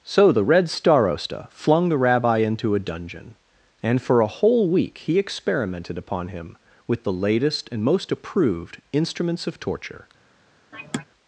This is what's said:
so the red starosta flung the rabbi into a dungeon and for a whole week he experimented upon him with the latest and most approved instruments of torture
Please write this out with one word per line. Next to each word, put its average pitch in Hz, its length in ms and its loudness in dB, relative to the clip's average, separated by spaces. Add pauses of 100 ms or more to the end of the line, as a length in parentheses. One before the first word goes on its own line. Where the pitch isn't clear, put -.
so 196 280 6
the 107 120 4
red 165 220 4
starosta 120 840 0
flung 170 380 2
the 160 80 0
rabbi 123 400 2
into 110 360 0
a 101 60 0
dungeon 87 560 -10 (480)
and 123 180 0
for 120 200 2
a 110 60 2
whole 220 400 2
week 165 300 0
he 165 220 0
experimented 101 760 -4
upon 90 340 -8
him 87 280 -12 (300)
with 120 160 -4
the 101 100 -2
latest 110 580 -2
and 107 120 -6
most 160 280 0
approved 95 720 -4 (120)
instruments 170 520 -4
of - 140 -10
torture - 480 -10 (1200)